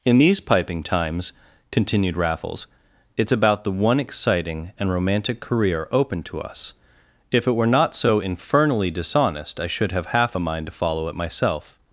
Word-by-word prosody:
"In 125 -1 +6
these 170 +9 +7
piping 85 -3 0
times," 85 0 -2 0.4
continued 95 -5 +1
Raffles, 85 -2 -3 0.5
"it's - - 0
about 105 -1 +3
the 100 - -1
one 110 +8 +3
exciting 85 - -2
and 100 -1 -1
romantic 100 +6 0
career 95 -9 -1
open 130 - 0
to - - -8
us. - - -6 0.6
If 120 0 +3
it 125 - +4
were 115 -1 +2
not 120 +3 +4
so 105 - +3
infernally 100 - +1
dishonest 85 - 0
I - - -2
should 105 -4 -1
have 90 -2 -3
half 120 -2 +2
a - - -1
mind 80 -2 -4
to - - -11
follow 80 -1 -2
it - - -7
myself. 85 -2 -1
95 Hz, 170 wpm, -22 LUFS, 85-120 Hz, 0.6 s, these